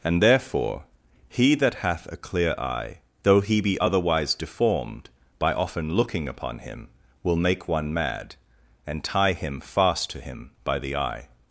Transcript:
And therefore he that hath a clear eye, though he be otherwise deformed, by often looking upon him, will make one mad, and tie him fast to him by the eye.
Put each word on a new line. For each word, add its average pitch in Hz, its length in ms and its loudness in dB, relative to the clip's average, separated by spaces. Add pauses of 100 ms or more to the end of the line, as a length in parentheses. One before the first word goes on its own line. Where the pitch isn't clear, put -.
And 85 180 2
therefore 76 600 2 (440)
he 135 280 4
that 139 200 0
hath - 360 -4
a 85 60 -10
clear 85 400 -2
eye, 60 400 -6 (260)
though 101 180 8
he 107 200 2
be 98 200 0
otherwise 85 560 2
deformed, 73 760 -2 (280)
by 82 140 0
often 85 420 -4
looking 92 340 -2
upon 58 320 -8
him, 55 280 -14 (340)
will 87 140 2
make 90 320 2
one 78 240 0
mad, 67 440 -4 (500)
and 76 180 -6
tie 98 300 2
him 71 260 -4
fast - 500 0
to 67 100 -10
him 58 300 -12 (120)
by 69 160 -2
the 67 160 -6
eye. 60 340 -4 (220)